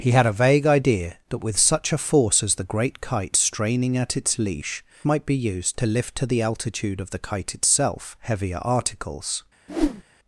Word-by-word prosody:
He 125 - +2
had 130 0 +6
a 115 - +3
vague 130 +8 +4
idea 130 - +2
that 125 -2 -7
with 110 -4 -2
such 155 +6 +5
a - - +2
force 135 -6 +4
as 100 -4 +2
the 95 - -7
great 110 +7 -3
kite - - -4
straining 125 +4 +2
at 125 +2 -2
its 135 - +1
leash, 90 -10 -5 0.2
might 150 0 +1
be 140 - 0
used 95 -8 -2
to 125 - -2
lift 115 +2 -2
to 135 - -2
the 120 -2 0
altitude 110 -3 -4
of 95 - -9
the - - -7
kite - - -7
itself - - +2
heavier 100 -5 -5
articles. 120 +2 -3
115 Hz, 185 wpm, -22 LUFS, 100-130 Hz, 0.2 s, had